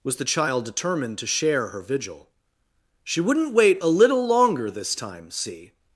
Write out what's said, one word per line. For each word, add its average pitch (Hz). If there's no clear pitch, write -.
Was 131
the 139
child 131
determined 123
to 113
share 139
her 98
vigil? 101
She -
wouldn't 285
wait 208
a 170
little 233
longer 226
this 98
time 85
see. 87